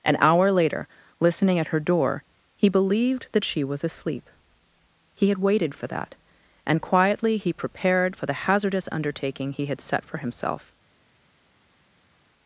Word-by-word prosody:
An 150 -1 +3
hour 170 +6 +6
later, 170 -5 +1 0.3
listening 175 +2 +3
at 160 - -1
her 155 - 0
door, 170 +2 +1 0.3
he 205 - +4
believed 210 +7 +1
that 215 -2 +2
she 150 - -1
was 140 +2 -5
asleep. 165 - -6 0.8
He 200 -2 +2
had 200 - +1
waited 195 -6 +1
for - - -9
that, - - -8 0.5
and 155 +2 +2
quietly 205 +4 +3
he 180 -4 -2
prepared 185 +2 0
for - - -7
the 140 0 -4
hazardous 195 -1 +1
undertaking 140 -2 -4
he 140 +1 -5
had 140 -2 -6
set - - -3
for 160 - -9
himself. 120 -5 -6
180 Hz, 150 wpm, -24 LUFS, 150-195 Hz, 0.8 s, hour